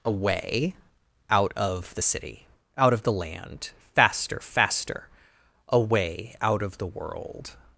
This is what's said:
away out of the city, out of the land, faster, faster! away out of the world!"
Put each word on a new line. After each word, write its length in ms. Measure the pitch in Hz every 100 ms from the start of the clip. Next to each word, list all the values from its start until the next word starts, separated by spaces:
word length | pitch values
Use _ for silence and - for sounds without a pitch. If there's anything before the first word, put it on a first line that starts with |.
away 720 | - 101 98 90 - 113 170 - _ _ _ _ -
out 240 | 104 101
of 400 | - 101 90 90
the 80 | -
city, 480 | - - 69 57 _ _ _ -
out 160 | 131
of 100 | 117
the 80 | 120
land, 600 | 101 82 80 - 73 - - _
faster, 440 | - 113 - - -
faster! 720 | - - 104 - - - - - _ _ _ _ -
away 680 | 123 110 110 85 85 117 -
out 220 | 110 107
of 160 | 101 -
the 80 | 92
world!" 680 | - 82 82 - - - - -